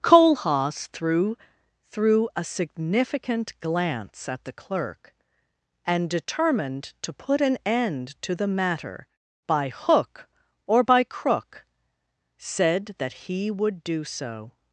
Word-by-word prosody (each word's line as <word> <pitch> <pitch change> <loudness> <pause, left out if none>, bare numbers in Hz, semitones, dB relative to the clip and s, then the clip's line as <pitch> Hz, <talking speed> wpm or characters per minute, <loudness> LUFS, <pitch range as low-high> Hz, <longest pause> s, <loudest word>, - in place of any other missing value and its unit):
Kohlhaas 170 - +6
threw 170 +7 0 0.5
threw 220 +1 +3
a 175 - -2
significant 225 - -2
glance 160 - -3
at - - -6
the - - -10
clerk - - -7 0.7
and, 175 -1 +1
determined 170 - -1
to - - -5
put 280 +1 -1
an 265 -3 +2
end 170 - -1
to 180 - -3
the 205 - -1
matter 185 -4 -2 0.4
by 145 -4 +1
hook 340 - +1 0.4
or 240 +3 +5
by 250 0 +7
crook, - - -3 0.7
said 190 +3 0
that 130 -2 -6
he 190 +3 -3
would 210 -4 -2
do 160 -2 -3
so. 115 -5 -8
185 Hz, 120 wpm, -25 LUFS, 160-230 Hz, 0.7 s, by